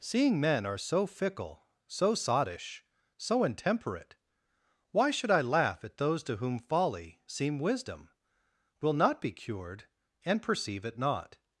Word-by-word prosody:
Seeing 250 - +3
men 150 -7 +3
are 100 0 -4
so 180 - +1
fickle, 195 0 -5 0.2
so - - +2
sottish, - - -1 0.4
so 240 +2 +2
intemperate, 215 +2 -2 0.7
why 290 - +4
should 255 -3 -1
I 185 -5 +7
laugh 155 +5 +2
at - - -13
those 155 +2 0
to - - -4
whom 125 +2 -2
folly 120 - -1
seem 145 +1 -2
wisdom, 245 - -3 0.7
will 155 +1 +3
not 240 - +4
be - - -3
cured, 95 -1 -10 0.4
and 200 +5 +2
perceive 110 - -2
it 115 0 -7
not? 135 +1 -2
155 Hz, 145 wpm, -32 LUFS, 120-195 Hz, 0.7 s, I